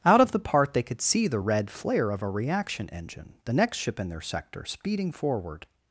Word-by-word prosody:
Out 230 +3 +10
of 260 - +6
the 220 - +1
part 140 -6 +3
they 120 - +2
could 125 -1 -8
see 225 -1 +4
the 110 - -1
red 105 0 0
flare 105 +2 -1
of 100 -1 -5
a 100 - -3
reaction 115 - -3
engine; 85 -1 -13
the - - -4
next - - +3
ship - - -4
in 90 - -4
their 80 -1 -9
sector, - - -8
speeding 195 -3 -3
forward. 100 - -4
120 Hz, 225 wpm, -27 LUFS, -, -, Out